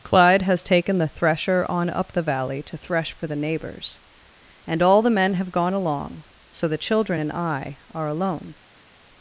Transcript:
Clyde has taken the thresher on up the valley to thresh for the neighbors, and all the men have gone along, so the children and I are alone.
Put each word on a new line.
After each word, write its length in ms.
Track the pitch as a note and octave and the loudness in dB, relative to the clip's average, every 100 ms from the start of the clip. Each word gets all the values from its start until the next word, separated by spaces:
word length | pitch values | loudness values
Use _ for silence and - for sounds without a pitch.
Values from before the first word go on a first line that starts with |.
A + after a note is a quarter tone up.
Clyde 400 | - F#3+ F3 G3 | 4 6 8 6
has 200 | F#3 F3+ | 4 0
taken 360 | - F3+ F#3 F#3+ | 4 2 2 0
the 100 | D#3 | 0
thresher 580 | - E3 D#3+ - F#3 - | 0 0 0 0 0 0
on 220 | F3 F3 | -2 -2
up 220 | - F#3+ | -2 -2
the 100 | F3+ | -4
valley 400 | D#3+ C3+ C3 C3+ | -2 -2 -4 -6
to 160 | - E3 | -10 -14
thresh 360 | - E3 D#3+ | -4 -4 -4
for 140 | - D#3 | -8 -6
the 80 | |
neighbors, 640 | D3 D3+ D#3+ - - - - - - - - - - - | -4 -2 -4 -6 -8 -10 -10 -16 -20 -20 -20 -20 -18 -6
and 160 | E3 | 2
all 200 | F3+ G3+ | 6 6
the 80 | A#3 | 4
men 240 | G#3 F#3 | 2 2
have 160 | F#3 F#3 | 0 -2
gone 220 | F3 F3 | -2 0
along, 500 | G3 F3 C#3+ C#3+ D#3+ - - - | 0 -2 -4 -6 -12 -18 -20 -12
so 180 | - E3 | -4 -2
the 80 | D3+ | -2
children 440 | - A3 G#3 E3 | 0 0 0 -2
and 140 | D3+ | -2
I 440 | E3 E3+ C#3+ C3+ C#3 - | -4 -4 -4 -6 -14 -12
are 140 | E3 D3+ | -6 -4
alone. 480 | D#3 F#3+ D#3 F3 D3+ - - - - - - | -2 -2 -4 -8 -18 -20 -20 -20 -20 -20 -20